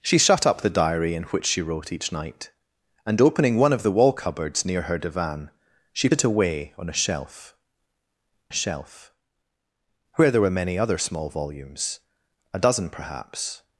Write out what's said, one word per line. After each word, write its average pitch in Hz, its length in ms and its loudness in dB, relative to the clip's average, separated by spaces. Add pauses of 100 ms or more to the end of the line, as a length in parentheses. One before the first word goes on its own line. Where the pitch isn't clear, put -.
She - 160 2
shut 170 300 6
up - 140 2
the 107 80 2
diary 82 440 2
in 82 100 -4
which - 220 -4
she - 160 -2
wrote 80 300 -6
each - 200 -8
night, 78 380 -10 (560)
and 107 160 2
opening 135 360 4
one 139 140 4
of 113 120 -2
the 107 80 2
wall 123 220 6
cupboards 78 520 -6
near 90 180 -2
her 82 140 -4
divan, 78 540 -6 (420)
she - 180 0
it 147 120 2
away 90 540 0
on 85 120 -8
a 78 100 -4
shelf - 560 -6 (920)
a - 100 -8
shelf, - 540 -8 (1000)
where 147 180 6
there 117 100 4
were 98 80 4
many 90 280 -2
other 113 200 0
small 78 320 -6
volumes, 71 680 -8 (540)
a 95 60 -6
dozen 113 280 2
perhaps. - 760 -12 (180)